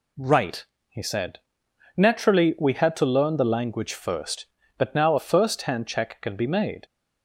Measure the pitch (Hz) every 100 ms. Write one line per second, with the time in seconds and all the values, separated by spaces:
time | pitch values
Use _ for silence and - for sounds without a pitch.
0 | _ - 131 143 90 - - _ _ -
1 | - 110 90 - _ _ _ _ _ -
2 | 208 233 - 190 165 - 143 123 165 -
3 | 139 127 151 156 120 113 120 110 107 -
4 | - 85 76 - - _ _ _ 131 147
5 | 156 139 - 170 220 - - 120 117 -
6 | 113 - 113 98 123 185 160 90 - _
7 | _ _